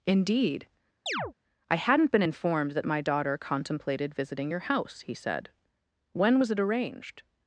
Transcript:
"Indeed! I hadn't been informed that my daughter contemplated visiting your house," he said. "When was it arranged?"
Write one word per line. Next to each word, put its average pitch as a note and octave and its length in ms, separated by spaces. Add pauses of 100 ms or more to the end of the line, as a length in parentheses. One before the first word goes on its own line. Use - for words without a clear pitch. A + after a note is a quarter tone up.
"Indeed! F#3+ 600 (1000)
I E3+ 60
hadn't C4+ 380
been G3+ 100
informed D#3 520
that D3 120
my D3+ 160
daughter C#3+ 380
contemplated C#3+ 720
visiting C#3 380
your F3 180
house," - 360
he - 120
said. - 360 (600)
"When A3+ 300
was C4 120
it G3+ 100
arranged?" G#3 640 (240)